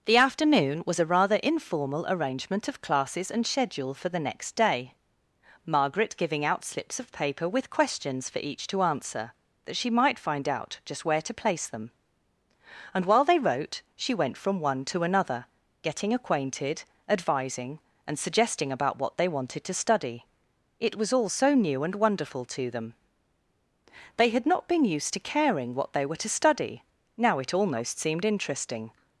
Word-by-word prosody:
The 225 +2 +7
afternoon 260 - +5
was 175 -1 0
a 170 - +5
rather 185 +5 +5
informal 170 - -1
arrangement 160 - -2
of 290 - -6
classes 150 +5 0
and 230 +2 -1
schedule 145 - -1
for 180 +6 -5
the 180 0 -3
next 135 -6 -5
day, 170 - +2 0.7
Margaret 150 +8 +1
giving 160 -4 -1
out 150 - 0
slips - - -6
of 255 - -11
paper 150 +2 -2
with 260 +9 -1
questions 140 - 0
for - - -5
each 145 -1 -6
to 195 -1 -1
answer, 175 -2 -1 0.3
that - - -5
she 245 - 0
might 250 +4 +5
find 150 -2 -3
out 140 - -4
just 145 +1 -8
where 155 -1 +2
to 240 +8 -7
place 210 -10 -1
them; 115 0 -11 1.0
and 190 -1 +1
while 215 +7 +7
they 350 +4 +6
wrote - - -1
she 260 - -1
went - - -1
from 195 -1 -1
one 135 -3 -1
to 180 +4 -1
another, 170 -9 +1 0.4
getting 200 +9 -1
acquainted, 145 - -2 0.2
advising, 135 -7 -1 0.3
and 150 - -4
suggesting 185 - +1
about 135 +1 -1
what 135 - -4
they 175 - +3
wanted 140 -2 -5
to 185 -1 -1
study. 125 - 0 0.5
It 225 -3 0
was 220 +4 -1
all 245 -6 +3
so 270 +9 +4
new 150 - +3
and 165 +4 -2
wonderful 195 - 0
to 125 0 -5
them! 115 -1 -8 1.2
They 230 +1 +7
had 255 +4 0
not 360 +2 +3
been 345 -4 +4
used 155 - 0
to 200 - -1
caring 225 - +1
what 140 - -3
they 140 -1 0
were 165 +5 -5
to 220 - -4
study. 305 +6 +2 0.4
Now 230 -3 +4
it 130 +3 -4
almost 180 - 0
seemed 160 +5 -1
interesting. 140 - -2
170 Hz, 175 wpm, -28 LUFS, 140-225 Hz, 1.2 s, The